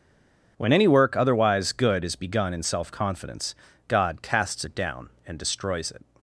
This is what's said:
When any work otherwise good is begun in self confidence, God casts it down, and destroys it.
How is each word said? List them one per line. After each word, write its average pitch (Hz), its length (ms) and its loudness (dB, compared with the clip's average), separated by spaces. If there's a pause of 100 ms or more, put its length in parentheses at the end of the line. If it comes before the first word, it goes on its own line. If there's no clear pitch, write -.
(580)
When 110 140 2
any 196 160 6
work 135 280 6
otherwise 110 580 2
good 101 300 0
is 85 120 -6
begun 92 380 -4
in 85 100 -6
self 87 260 -4
confidence, 87 680 -6 (320)
God 92 340 0
casts - 420 -2
it 78 100 -10
down, 64 360 -6 (160)
and 82 120 -10
destroys 90 520 -6
it. - 140 -18 (180)